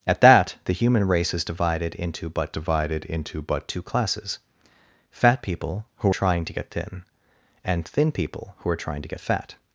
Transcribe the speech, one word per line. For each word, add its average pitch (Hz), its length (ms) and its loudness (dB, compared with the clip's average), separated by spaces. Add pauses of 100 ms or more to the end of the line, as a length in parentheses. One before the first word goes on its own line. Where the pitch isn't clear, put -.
At 92 140 2
that, 104 340 8 (100)
the 95 80 0
human 117 340 2
race 87 260 2
is 85 120 -4
divided 82 500 -2
into 85 340 -6
but 80 260 -4
divided 78 540 -2
into 80 360 -6
but 73 280 -4
two 90 140 -8
classes 107 560 -4 (720)
fat 123 320 2
people 87 420 -4 (140)
who 101 120 4
trying 90 360 2
to 87 80 -10
get - 180 -6
thin 87 320 -8 (640)
and 87 200 0
thin 151 280 0
people - 460 -6
who - 100 -4
are 85 80 0
trying 73 260 -6
to 80 60 -10
get 80 120 -10
fat. - 360 -4 (200)